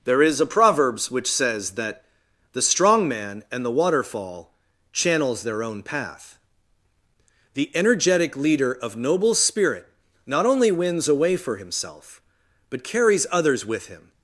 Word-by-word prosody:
There 125 Hz, +3 st, +2 dB
is 155 Hz, -1 st, +3 dB
a -, -, +4 dB
proverbs 155 Hz, -, +3 dB
which 125 Hz, 0 st, -2 dB
says 110 Hz, -8 st, -1 dB
that -, -, -7 dB, 0.5 s
"the -, -, -6 dB
strong 205 Hz, +1 st, +5 dB
man 105 Hz, -1 st, -7 dB
and 125 Hz, 0 st, -6 dB
the 120 Hz, -, -3 dB
waterfall 95 Hz, -, -2 dB, 0.4 s
channels 150 Hz, -, 0 dB
their 110 Hz, -1 st, -5 dB
own 110 Hz, -3 st, -9 dB
path." -, -, -9 dB, 1.2 s
The 145 Hz, +2 st, -3 dB
energetic 180 Hz, -, +2 dB
leader 140 Hz, -2 st, +1 dB
of 120 Hz, -3 st, -10 dB
noble 185 Hz, -, +1 dB
spirit -, -, +2 dB, 0.4 s
not -, -, 0 dB
only 250 Hz, -4 st, +3 dB
wins 175 Hz, -3 st, -1 dB
a 150 Hz, -, +4 dB
way 165 Hz, +5 st, +1 dB
for 175 Hz, -10 st, -6 dB
himself, 90 Hz, -3 st, -9 dB, 0.5 s
but 130 Hz, -1 st, -9 dB
carries 220 Hz, -3 st, +2 dB
others 150 Hz, -, +1 dB
with 110 Hz, 0 st, -6 dB
him. -, -, -22 dB
145 Hz, 150 wpm, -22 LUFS, 115-180 Hz, 1.2 s, strong